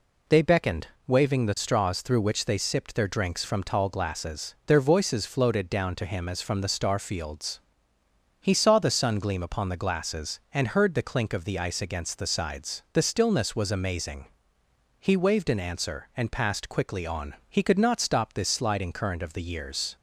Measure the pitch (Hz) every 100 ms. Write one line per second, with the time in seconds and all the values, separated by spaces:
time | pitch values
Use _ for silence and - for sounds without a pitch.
0 | _ _ _ 156 151 170 120 82 - _
1 | - 127 143 135 110 101 - 117 92 90
2 | - 123 101 - - 101 - 143 - -
3 | 101 - 90 82 - 104 - 110 98 98
4 | 85 80 80 78 - - - 147 135 180
5 | 190 110 - - 123 107 90 104 92 90
6 | 82 92 87 90 - 101 95 - 104 98
7 | - 92 78 78 - - _ _ _ _
8 | _ _ _ _ - 190 220 214 151 -
9 | 123 104 101 92 87 - 95 90 95 82
10 | - 80 76 - _ 139 123 202 208 143
11 | - 135 110 98 85 92 87 - 90 90
12 | 82 - 92 - 80 71 - - _ -
13 | - - 226 180 98 - 98 98 92 87
14 | - 71 69 _ _ _ _ _ _ _
15 | - 190 190 214 160 110 87 87 - 71
16 | - - 117 - 110 98 - - - 95
17 | 82 80 73 - _ - - 185 233 233
18 | - 131 110 - 95 - 113 101 90 -
19 | 104 85 85 - 85 82 67 - - -